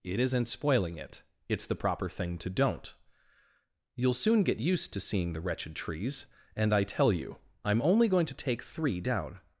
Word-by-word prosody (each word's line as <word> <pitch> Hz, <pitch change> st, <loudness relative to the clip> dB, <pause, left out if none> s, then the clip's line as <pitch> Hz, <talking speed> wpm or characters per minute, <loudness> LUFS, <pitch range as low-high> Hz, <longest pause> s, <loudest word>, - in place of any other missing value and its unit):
"It 90 Hz, +4 st, -4 dB
isn't 125 Hz, -2 st, +2 dB
spoiling 115 Hz, -, +1 dB
it. 80 Hz, -, -11 dB, 0.3 s
It's -, -, +2 dB
the -, -, -1 dB
proper -, -, -2 dB
thing 85 Hz, -1 st, -5 dB
to 90 Hz, -, -4 dB
don't. 95 Hz, -, -1 dB, 1.0 s
You'll 125 Hz, 0 st, +2 dB
soon 215 Hz, -, +5 dB
get -, -, 0 dB
used 180 Hz, 0 st, +1 dB
to 100 Hz, -, -1 dB
seeing 90 Hz, -3 st, +2 dB
the 80 Hz, -, -6 dB
wretched 80 Hz, -3 st, -5 dB
trees 110 Hz, -, -4 dB, 0.3 s
and 110 Hz, 0 st, +1 dB
I 100 Hz, -1 st, +4 dB
tell 100 Hz, -, +2 dB
you -, -, -5 dB, 0.3 s
I'm 105 Hz, +2 st, +2 dB
only 200 Hz, -, +5 dB
going 185 Hz, -4 st, +3 dB
to 135 Hz, -, -6 dB
take 125 Hz, -3 st, -3 dB
three 140 Hz, -, -2 dB
down. -, -, -3 dB
115 Hz, 190 wpm, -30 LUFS, 90-140 Hz, 1.0 s, soon